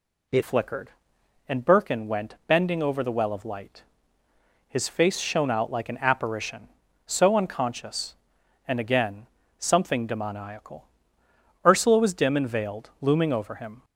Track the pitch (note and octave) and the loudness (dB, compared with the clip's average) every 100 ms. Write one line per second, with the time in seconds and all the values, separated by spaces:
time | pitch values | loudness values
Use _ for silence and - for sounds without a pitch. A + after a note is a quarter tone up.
0 | _ _ _ C3 - B2+ - C3 - _ | _ _ _ -2 2 -2 0 -10 -12 _
1 | _ _ _ _ - C3 B2 G3 G3+ A#2+ | _ _ _ _ -6 -2 4 4 4 -6
2 | A2 G#2+ A2 - - D#3+ F3+ E3+ D3 C3+ | -4 -4 -6 -14 2 2 2 0 -2 -2
3 | B2 A#2 G#2+ G#2 A2 G2+ G2 - _ _ | -2 0 -2 -4 -8 -12 -14 -20 _ _
4 | _ _ _ _ _ _ _ B2+ - - | _ _ _ _ _ _ _ -6 -6 2
5 | E3+ - - E3+ C#3 A2+ A#2 B2 A#2 A#2+ | 2 2 -4 -2 0 -2 -2 -6 -8 -2
6 | C3 C3 A#2 A2 - A2+ - _ _ _ | 0 2 -2 -4 -8 -12 -20 _ _ _
7 | - - F#3 A3 F#3+ - B2 - A2 - | -10 4 4 4 -2 -2 -4 -4 -12 -10
8 | - _ _ _ _ _ - A#2+ A2+ B2+ | -12 _ _ _ _ _ -6 -4 0 0
9 | A2 G2+ A2+ _ _ _ - F3 F#3 B2+ | 0 -8 -20 _ _ _ 2 2 2 -2
10 | A#2 A2 G#2+ G#2 G2+ G#2 - D3+ _ _ | -2 -4 -6 -8 -12 -14 -16 -18 _ _
11 | _ _ _ _ _ _ E3+ F#3+ A#3+ A3 | _ _ _ _ _ _ 4 6 4 4
12 | A3 F3 C3+ C#3+ B2+ A#2 G#2 G#2 - _ | 4 0 0 0 -2 -4 -4 -10 -16 _
13 | C#3 D#3 D#3+ A#2+ G2+ G#2+ A2+ A#2 _ | 0 2 2 -2 -4 -12 -14 -16 _